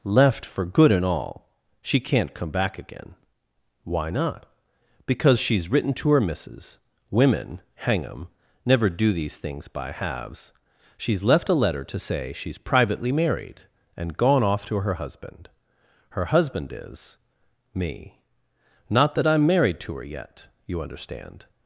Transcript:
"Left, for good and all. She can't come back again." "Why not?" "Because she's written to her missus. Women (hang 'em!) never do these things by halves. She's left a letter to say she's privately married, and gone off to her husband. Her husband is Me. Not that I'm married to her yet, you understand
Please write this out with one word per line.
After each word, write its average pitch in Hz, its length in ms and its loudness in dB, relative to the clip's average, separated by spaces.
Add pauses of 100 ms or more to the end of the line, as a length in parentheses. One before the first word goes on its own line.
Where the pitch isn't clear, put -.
"Left, 123 440 4
for - 180 -4
good 127 260 6
and 92 140 4
all. 76 420 -4 (340)
She - 180 0
can't 120 340 0
come 85 160 -6
back 95 300 -2
again." - 340 -16 (720)
"Why 82 260 -2
not?" 127 380 -4 (580)
"Because 131 340 4
she's 90 300 0
written 135 260 2
to - 160 0
her 143 100 6
missus. - 580 -6 (320)
Women 92 500 2 (140)
(hang 101 300 -2
'em!) 60 240 -12 (360)
never 120 240 4
do 101 240 2
these 78 240 -4
things 71 300 -10
by 67 240 -8
halves. 64 600 -8 (440)
She's 98 260 -2
left 135 260 4
a 165 120 4
letter 76 220 0
to 98 160 -8
say 69 340 -6
she's - 240 -10
privately 123 540 0
married, 131 520 -4 (320)
and 82 240 -6
gone 131 260 4
off 101 220 0
to 107 120 -2
her 95 180 -2
husband. - 540 -12 (640)
Her 90 140 -2
husband 107 480 0
is - 440 -14 (560)
Me. 82 480 -6 (720)
Not 135 240 2
that 151 120 2
I'm 156 200 4
married 151 340 2
to 73 160 -8
her 64 60 -10
yet, 69 440 -12 (200)
you 87 160 -4
understand 65 640 -12 (180)